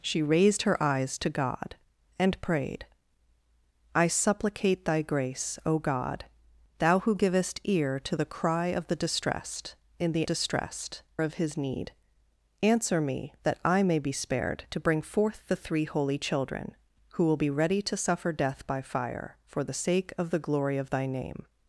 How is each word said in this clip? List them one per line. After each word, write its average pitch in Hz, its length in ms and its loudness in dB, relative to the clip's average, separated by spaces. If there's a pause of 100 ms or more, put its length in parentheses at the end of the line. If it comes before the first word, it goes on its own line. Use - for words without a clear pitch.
She - 220 0
raised 180 400 6
her 196 180 2
eyes 135 380 0
to 170 100 0
God, - 460 -4 (420)
and 185 240 2
prayed: - 460 -2 (1040)
"I 170 140 4
supplicate 202 760 0
Thy 160 180 2
grace, 135 600 -4
O 160 140 2
God, 139 480 -2 (540)
Thou 175 220 4
who 220 140 2
givest 185 500 2
ear 143 340 2
to - 180 -4
the 151 80 0
cry 170 440 -2
of 180 180 -2
the 170 80 0
distressed - 800 -4 (240)
in 175 120 0
the 156 160 0
distressed - 800 -4 (180)
of 156 140 -2
his 156 200 -2
need, 139 360 -4 (720)
answer 214 360 4
me, 139 440 -2
that - 200 0
I 185 200 4
may 170 160 4
be 135 120 -2
spared - 600 -4
to - 80 -4
bring 156 240 2
forth 214 440 -2
the 185 100 0
three 156 280 -2
holy 143 320 0
children, - 580 -4 (380)
who 170 140 2
will 156 100 4
be 147 140 2
ready 165 320 2
to - 140 -4
suffer 175 360 -2
death 139 320 -2
by 135 160 -4
fire, - 640 -6
for - 180 -6
the 131 100 -6
sake 180 440 -2
of 170 140 -4
the 175 80 0
glory 139 400 0
of 135 100 -6
Thy 135 160 -2
Name." 131 400 -6 (240)